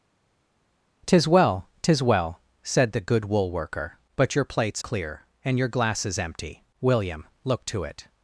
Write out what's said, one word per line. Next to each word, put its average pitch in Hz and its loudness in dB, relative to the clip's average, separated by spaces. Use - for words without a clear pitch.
''Tis 170 6
well, 156 4
'tis 151 4
well,' 90 2
said 123 0
the 113 -2
good 107 0
wool 98 2
worker. 78 -8
'But 131 2
your 139 2
plates - -2
clear 80 -8
and 127 0
your 127 0
glasses 113 -2
empty. 82 -8
William, 101 0
look 127 -2
to 92 -4
it! - -12